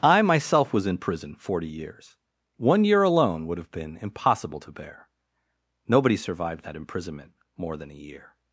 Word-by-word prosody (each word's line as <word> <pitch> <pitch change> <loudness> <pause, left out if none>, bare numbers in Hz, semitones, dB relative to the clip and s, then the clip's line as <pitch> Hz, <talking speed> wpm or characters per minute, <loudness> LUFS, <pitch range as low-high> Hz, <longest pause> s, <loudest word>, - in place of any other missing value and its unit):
I 215 - +8
myself 155 -6 +3
was 100 -3 0
in 90 -2 -1
prison 75 -4 -7
forty 80 - -5
years 80 0 -14 0.4
one 205 +4 +4
year 205 -1 +5
alone 160 - +3
would 85 +1 -6
have 85 - -15
been 80 -1 -11
impossible 105 -1 -1
to - - -20
bear - - -18 0.8
nobody 130 -2 +5
survived 85 -4 -6
that 75 +1 -13
imprisonment 80 -2 -11 0.2
more 85 -3 -7
than 75 -2 -15
a 70 0 -20
year 75 -3 -19
85 Hz, 170 wpm, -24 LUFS, -, 0.8 s, I